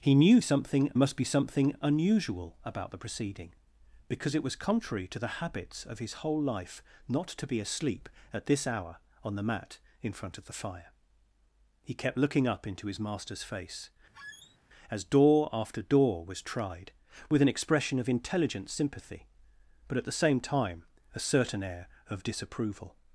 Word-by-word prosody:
He 140 -1 +6
knew 185 - +11
something 140 -3 +2
must 140 0 +5
be 130 - 0
something 140 +2 +2
unusual 145 - +2
about - - -7
the - - -11
proceeding, 90 -5 -8 0.5
because 155 0 -2
it 155 - +1
was 130 - -3
contrary 195 - -1
to 120 - -9
the 120 -2 -5
habits 170 0 -7
of 115 -2 -11
his 115 -4 -6
whole 155 0 -1
life 105 - -4 0.2
not 145 +8 -2
to 150 - -7
be 120 -5 -2
asleep 100 - -3 0.2
at - - -6
this 140 -2 +2
hour 95 -9 -4 0.3
on 105 -2 -5
the 100 - -5
mat 110 -3 -4 0.2
in - - -4
front - - -11
of - - -16
the - - -16
fire. - - -9 0.9
He - - -8
kept - - -3
looking 145 -1 +3
up 110 -4 -2
into 100 +1 -8
his 100 +1 -6
master's 105 -2 -6
face, - - -9 1.0
as - - -5
door 150 +2 +7
after 110 -1 -4
door 130 -12 +4
was 95 -1 -9
tried, 95 -6 -7 0.4
with 150 -1 +5
an 140 - +8
expression 140 -1 +2
of 125 - -5
intelligent 130 - 0
sympathy, 145 -3 -5 0.6
but - - -2
at - - -3
the - - -5
same 145 -6 +4
time 100 - -2 0.3
a - - -7
certain 100 - +2
air 90 -1 -9 0.2
of 100 -3 -7
disapproval. 110 -2 -6
125 Hz, 170 wpm, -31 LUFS, 100-145 Hz, 1.0 s, knew